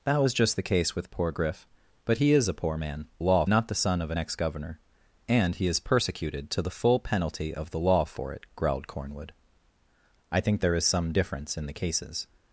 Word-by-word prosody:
"That 145 +1 +2
was 135 -3 +4
just 115 -3 +4
the 95 - -3
case 90 -4 +1
with 90 -1 -6
poor 85 -2 -2
Griff; 80 -2 -4 0.4
but 115 -1 +2
he 145 +1 +4
is 140 -5 +6
a - - -1
poor 80 -2 -3
man, 75 -1 -7
law 95 +1 +4
not 110 +2 +4
the 105 - -3
son 90 -3 +2
of 80 -1 -5
an 85 - -2
ex 80 -1 -3
governor; 80 0 -5 0.5
and 110 -8 +3
he 95 - -2
is 85 -1 +2
persecuted 85 - -1
to 100 - 0
the 90 - -4
full 120 +6 +3
penalty 80 -8 -3
of 80 +1 -8
the 80 - -4
law 90 +1 +4
for - - -8
it," - - -13
growled - - -1
Cornwood. 75 +2 -11 1.0
"I - - +4
think 105 -1 0
there 90 -2 +3
is 85 0 +2
some 85 -3 +3
difference 75 0 -2
in 75 - -6
the 70 - -10
cases. 85 -3 -3
85 Hz, 220 wpm, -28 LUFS, 80-105 Hz, 1.0 s, is